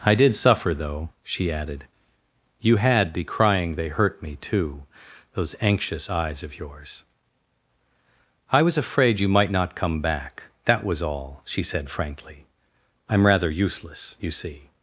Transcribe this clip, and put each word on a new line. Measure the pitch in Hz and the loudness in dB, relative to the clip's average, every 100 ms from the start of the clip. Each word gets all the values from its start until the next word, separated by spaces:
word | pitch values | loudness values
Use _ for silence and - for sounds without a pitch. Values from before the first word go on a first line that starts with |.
"I | 107 | 2
did | 107 135 | 4 4
suffer, | 110 131 117 90 | 6 4 4 2
though," | 78 76 73 82 _ | -2 -4 -6 -8 _
she | - - 87 | -12 -4 -2
added. | 78 73 71 - _ _ _ _ _ _ _ | -2 -6 -8 -14 _ _ _ _ _ _ _
"You | 107 107 | 2 4
had | 127 120 90 | 4 2 2
be | 85 | -2
crying | 85 - 107 98 85 | -8 2 4 4 0
they | 78 82 | -4 -4
hurt | 76 101 - | 0 0 -2
me, | 78 | -12
too, | 71 - 104 78 71 71 - - - _ | -10 -2 -2 -2 -6 -16 -20 -20 -20 _
those | - 82 - | -6 -6 -2
anxious | 107 101 - 78 - | 0 0 -2 -6 -4
eyes | 87 80 73 | -2 -2 -6
of | 73 - | -12 -12
yours." | 73 73 73 - _ _ _ _ _ _ _ _ _ _ _ _ _ _ _ | -14 -12 -18 -20 _ _ _ _ _ _ _ _ _ _ _ _ _ _ _
"I | 135 | 2
was | 165 165 | 4 0
afraid | - - 123 104 | -2 2 2 4
you | 98 | 4
might | 98 101 | 4 4
not | 95 90 | 0 -2
come | - 87 80 | -2 -2 0
back, | 80 76 71 - - _ | -2 -2 -6 -16 -20 _
that | - 113 | 0 2
was | 107 80 | 0 -2
all," | 82 73 67 69 | -2 -4 -8 -14
she | - - | -8 -6
said | 90 85 71 | -4 -4 -6
frankly. | - 76 69 - 73 _ _ _ _ _ _ - | -6 -6 -6 -16 -20 _ _ _ _ _ _ 0
"I'm | 104 101 | 4 6
rather | 98 85 | 6 2
useless, | 80 98 - 85 - - - | 0 -2 -2 -14 -14 -14 -8
you | 85 | -6
see." | - - 73 73 _ | -6 -6 -12 -20 _